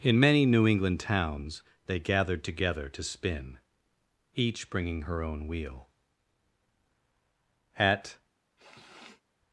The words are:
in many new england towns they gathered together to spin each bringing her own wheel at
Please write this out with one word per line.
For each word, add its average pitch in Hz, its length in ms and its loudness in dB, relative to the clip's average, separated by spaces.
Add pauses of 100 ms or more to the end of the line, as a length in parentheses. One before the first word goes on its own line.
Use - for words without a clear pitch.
in 120 160 4
many 143 280 6
new 117 180 6
england 95 340 2
towns 78 640 -2 (240)
they 92 140 -4
gathered 92 440 0
together 82 460 -4
to - 140 -12
spin 67 560 -8 (760)
each 117 380 -4
bringing 85 320 -4
her 82 200 -6
own 76 240 -8
wheel 76 440 -10 (1900)
at 101 420 2 (1300)